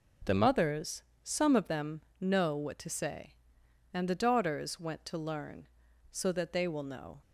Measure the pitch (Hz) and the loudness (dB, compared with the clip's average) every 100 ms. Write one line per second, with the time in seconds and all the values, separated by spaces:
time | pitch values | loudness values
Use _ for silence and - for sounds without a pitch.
0 | _ _ - 98 233 262 156 151 165 - | _ _ 0 6 6 4 0 -2 -8 -12
1 | _ _ - - 302 247 - 156 147 156 | _ _ -8 2 6 6 4 -4 -4 -8
2 | _ _ 185 196 170 147 147 - 160 - | _ _ 0 2 2 0 -4 -8 -8 -4
3 | 151 - - _ _ _ _ _ _ 185 | -6 -6 -16 _ _ _ _ _ _ -4
4 | 180 180 233 247 175 143 151 - 165 156 | -2 2 4 4 2 -2 -6 -6 -8 -8
5 | - 170 156 151 143 - - _ _ _ | -8 -6 -4 -6 -8 -14 -18 _ _ _
6 | - - 190 180 170 180 180 151 139 135 | -14 -2 -2 0 -2 0 0 -2 -6 -10
7 | 85 143 _ | -12 -16 _